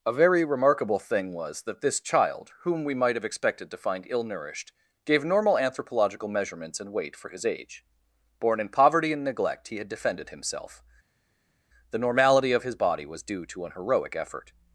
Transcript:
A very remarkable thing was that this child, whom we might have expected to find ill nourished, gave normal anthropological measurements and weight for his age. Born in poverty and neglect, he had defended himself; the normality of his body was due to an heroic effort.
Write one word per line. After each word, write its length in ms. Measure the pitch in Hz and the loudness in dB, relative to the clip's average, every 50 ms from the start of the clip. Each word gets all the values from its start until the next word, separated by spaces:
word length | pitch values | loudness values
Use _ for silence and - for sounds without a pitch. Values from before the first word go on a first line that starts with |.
| _ | _
A 100 | 117 120 | -2 2
very 300 | 135 165 180 185 170 165 | 4 4 6 6 4 2
remarkable 540 | 147 143 127 131 139 143 - 131 104 104 | 0 0 4 4 4 4 4 0 0 0
thing 340 | 98 - - 117 101 92 92 | -2 0 0 -2 -2 0 -2
was 300 | 87 85 80 76 78 - - | -6 -6 -8 -8 -8 -10 -10
that 180 | 113 98 _ | -10 -10 _
this 180 | - 139 135 - | -2 -2 -2 -2
child, 540 | _ - - 147 107 78 - - - - - _ | _ 2 2 4 4 2 0 -8 -14 -18 -20 _
whom 220 | - 175 170 160 147 | -4 -2 -2 -2 -2
we 120 | 143 139 | -4 0
might 200 | 127 127 123 120 | 2 2 2 2
have 100 | 113 101 | 0 -4
expected 440 | 104 - - - 113 - - 92 82 | -6 -6 0 -2 -2 -2 -2 -12 -12
to 80 | 90 | -12
find 300 | - - 104 95 92 90 - | -6 -4 -4 -4 -4 -6 -4
ill 140 | 123 120 113 | -4 -2 -2
nourished, 480 | 113 101 85 73 73 - - - - _ _ _ _ _ _ _ | -4 -8 -8 -10 -10 -12 -12 -14 -14 _ _ _ _ _ _ _
gave 180 | - 151 147 139 | 2 2 2 2
normal 360 | 165 185 208 214 214 180 113 | 2 0 2 4 4 2 2
anthropological 680 | 131 131 - - - - 123 113 104 98 98 - 110 | 2 0 -2 -4 -10 -4 2 2 2 2 2 -4 -8
measurements 520 | 104 104 101 98 - 90 82 82 82 78 - | -4 -2 -2 -2 -4 -8 -10 -12 -10 -10 -10
and 120 | 101 101 | -10 -4
weight 240 | 101 104 82 73 - | -4 -4 -4 -4 -12
for 140 | - - 76 | -14 -16 -14
his 160 | 85 - 95 | -12 -4 -2
age. 400 | 113 95 - 62 _ - - _ _ _ _ _ _ _ _ _ _ _ _ | -2 -2 -4 -10 _ -18 -20 _ _ _ _ _ _ _ _ _ _ _ _
Born 200 | 113 117 113 110 | 0 0 0 0
in 100 | 107 98 | -2 -2
poverty 440 | - 135 135 151 156 165 160 156 151 | 4 6 6 6 6 4 0 0 -4
and 100 | 147 139 | -4 -4
neglect, 440 | 135 120 - 98 80 67 - _ | -6 -2 0 -2 -2 -2 -6 _
he 100 | - 113 | -12 -10
had 100 | 101 107 | -10 -8
defended 420 | 98 110 - - 123 92 - - - | -10 -12 -4 -4 -4 -4 -4 -10 -14
himself; 520 | - 71 - - - - - - - - _ _ _ _ _ _ _ _ _ _ _ _ _ _ _ _ _ _ _ - _ _ | -14 -10 -8 -8 -8 -8 -10 -14 -18 -20 _ _ _ _ _ _ _ _ _ _ _ _ _ _ _ _ _ _ _ -20 _ _
the 80 | - 113 | -4 -2
normality 540 | 123 123 120 127 131 135 135 135 131 131 123 | 0 2 4 6 6 8 8 6 6 4 2
of 100 | 117 - | 2 0
his 140 | 127 113 | -2 -2
body 280 | - 101 90 80 76 73 | 0 0 0 0 -2 -6
was 160 | 71 80 82 | -12 -12 -14
due 240 | - - 104 92 85 | -6 -6 -6 -6 -6
to 180 | - - 95 87 | -8 -10 -10 -10
an 80 | 82 - | -10 -10
heroic 420 | 92 90 113 131 104 - - - | -8 -2 2 2 2 0 -2 -6
effort. 380 | 82 80 - - 67 - - _ _ _ _ | -6 -6 -6 -10 -14 -14 -16 _ _ _ _